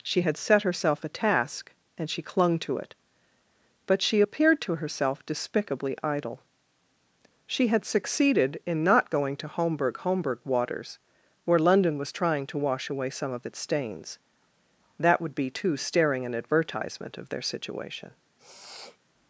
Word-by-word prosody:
She 180 -3 +1
had 155 -3 0
set 210 -1 +5
herself 165 -5 0
a 155 - -5
task 210 +5 0 0.3
and 160 -2 -5
she 170 - -3
clung 175 0 +2
to - - -3
it; - - -11 0.9
but 190 0 +3
she 210 -2 +4
appeared 310 +10 +5
to 170 -4 -2
herself 145 -3 -3
despicably 145 - -3
idle. 145 -1 -3 1.1
She 255 -2 +2
had 225 -2 +1
succeeded 225 - +2
in 165 -2 -1
not 195 - +6
going 140 -3 -1
to 150 - -8
Homburg 155 -6 -1
Homburg 175 -10 -1
waters, 125 -3 -3 0.5
where 170 -1 +5
London 175 -2 +5
was 140 0 -5
trying 155 -6 0
to - - -6
wash 140 -2 -2
away 135 -2 -3
some 140 -1 -5
of 120 0 -8
its - - -9
stains; 135 - -5 0.8
that 170 +1 +5
would 165 -4 -6
be 135 -2 -2
too 175 +3 -1
staring 140 -4 +1
an 120 -1 -5
advertisement 155 +7 -2
of - - -13
their - - -6
situation. - - -7
155 Hz, 150 wpm, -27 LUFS, 140-180 Hz, 1.1 s, not